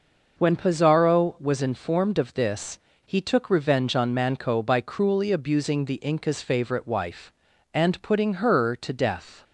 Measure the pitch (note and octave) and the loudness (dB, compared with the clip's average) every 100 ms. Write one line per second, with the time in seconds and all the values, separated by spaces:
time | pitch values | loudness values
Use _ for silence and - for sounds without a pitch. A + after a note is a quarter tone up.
0 | _ _ _ _ E3+ E3+ F#3+ D#3+ E3 D#3 | _ _ _ _ 2 2 0 4 4 6
1 | E3 F3 F3 - C#3 C3+ C3 B2 - E3 | 6 4 2 -2 -4 -2 -2 -4 -2 0
2 | G3 F3 B2 - A2+ G#2 - - _ _ | 0 -2 -2 -2 -2 -2 -10 -16 _ _
3 | _ F#3+ - B3+ - F#3 C#3+ C3 B2+ C3 | _ -4 0 -2 2 0 2 0 2 0
4 | A#2+ B2 B2+ C3+ - A2+ A2 B2+ - - | 0 0 -2 -2 -2 -2 0 0 -2 -2
5 | G3+ G3 G#3 F#3 C3+ D3 C#3+ D3 C3+ C3+ | 0 0 0 -2 0 -2 0 -2 -2 -4
6 | C#3 D#3 - C#3+ - B2+ A#2+ B2 A2+ G#2+ | -4 -2 -2 -4 -2 -2 0 -4 -4 -4
7 | F2 - - _ _ _ _ D3 E3+ F3 | -4 -10 -20 _ _ _ _ 0 0 0
8 | - G#3+ G#3+ F3+ A#3+ D#3+ A#2 B2 - C3 | -2 -2 0 -2 0 2 0 -4 -8 -2
9 | B2 F2 - - _ | -2 -2 -12 -20 _